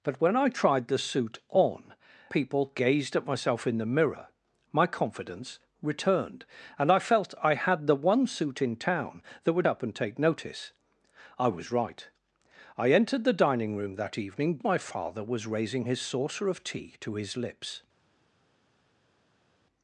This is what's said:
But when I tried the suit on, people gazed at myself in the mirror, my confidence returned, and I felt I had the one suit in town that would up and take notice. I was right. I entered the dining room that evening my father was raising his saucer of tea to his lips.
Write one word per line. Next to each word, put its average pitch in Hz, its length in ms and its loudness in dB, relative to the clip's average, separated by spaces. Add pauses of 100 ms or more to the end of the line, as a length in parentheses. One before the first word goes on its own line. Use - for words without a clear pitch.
But 131 160 -4
when 175 160 4
I 269 140 4
tried 135 380 2
the 135 100 0
suit 123 420 -2 (100)
on, 156 440 2 (360)
people 139 460 -2
gazed 131 400 2
at 131 100 0
myself 131 400 0
in 120 120 0
the 110 80 -2
mirror, 135 420 0 (440)
my 160 140 4
confidence 113 720 -6 (240)
returned, 147 640 -2 (320)
and 147 140 4
I 190 80 6
felt 214 420 2
I 156 140 4
had 156 320 0
the 147 80 6
one 202 320 2
suit 143 340 -4
in 120 140 0
town 143 480 -4 (200)
that 165 100 2
would 170 140 2
up 139 160 2
and 107 140 -4
take 110 240 -4
notice. - 520 -2 (680)
I 127 80 2
was 87 240 -4
right. 113 360 -2 (720)
I 123 140 4
entered 220 320 4
the 247 100 4
dining 123 420 2
room 101 200 -4
that 104 240 -6
evening 139 440 -4
my 190 140 2
father 95 480 -6
was 110 220 -4
raising 110 380 -2
his 123 160 -2
saucer 151 480 -4
of 180 140 -4
tea - 380 -10
to 107 140 -8
his 104 200 -6
lips. - 480 -8 (2000)